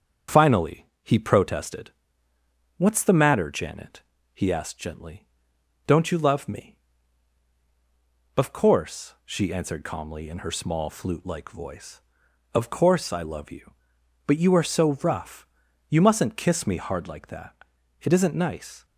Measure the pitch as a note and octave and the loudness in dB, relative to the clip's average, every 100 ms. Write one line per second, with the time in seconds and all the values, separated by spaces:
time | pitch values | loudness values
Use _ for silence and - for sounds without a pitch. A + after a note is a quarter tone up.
0 | _ _ - D3+ D#3 G#2+ D#2 - _ _ | _ _ 4 6 6 4 0 -10 _ _
1 | - A2 - G#2 F2+ D2+ - - - _ | 0 0 4 4 4 -4 -8 -14 -16 _
2 | _ _ _ _ _ _ _ _ F#3 G#3+ | _ _ _ _ _ _ _ _ 0 2
3 | - E3+ D3 B2 D2+ - D#2+ - - - | 2 4 4 2 -2 -6 -8 -10 -16 -20
4 | _ _ _ _ F#2 E2 - - F2 - | _ _ _ _ -2 -2 -6 -12 -12 -12
5 | D#2+ E2 _ _ _ _ _ _ - D3+ | -16 -18 _ _ _ _ _ _ 2 4
6 | E3 E3+ D3 C#3 - G2+ - _ _ _ | 4 0 0 0 -4 -12 -14 _ _ _
7 | _ _ _ _ _ _ _ _ _ _ | _ _ _ _ _ _ _ _ _ _
8 | _ _ _ - C3+ - G#3+ A#2 D#2+ - | _ _ _ -4 -2 2 4 4 0 -14
9 | - _ _ - F#2+ F2+ - D#2+ - D#2+ | -18 _ _ -4 -2 -2 -6 -10 -8 -10
10 | D#2 D#2 D#2 F2 E2 - F2 D#2+ D#2 - | -10 -12 -10 -10 -8 -8 -6 -4 -6 -6
11 | F#2 E2 F2+ D#2 - - C#2+ C#2+ - - | -6 -6 -8 -10 -12 -14 -14 -14 -20 -20
12 | _ _ _ _ _ A#2+ A#2+ - F3 F3+ | _ _ _ _ _ -4 -4 2 4 4
13 | - E2+ D#2+ D#2 D2 C2+ - _ _ _ | -2 -8 -6 -10 -12 -18 -18 _ _ _
14 | _ _ - D3+ F3+ F3+ D#3 - D#3+ C#3 | _ _ -2 2 4 4 2 2 2 2
15 | E3+ G#2 - - _ _ _ _ _ D3+ | -2 -4 -8 -20 _ _ _ _ _ 4
16 | G#3 G#3+ B2+ - - E3+ - E2+ - F2+ | 6 4 0 0 -2 0 -2 -4 -4 -6
17 | D#2+ D2+ - D#2+ E2+ _ _ _ _ _ | -6 -16 -14 -16 -16 _ _ _ _ _
18 | C#3 F3+ F#3 D#3 D#3+ F2 - - _ | 2 2 2 -2 -4 -6 -16 -20 _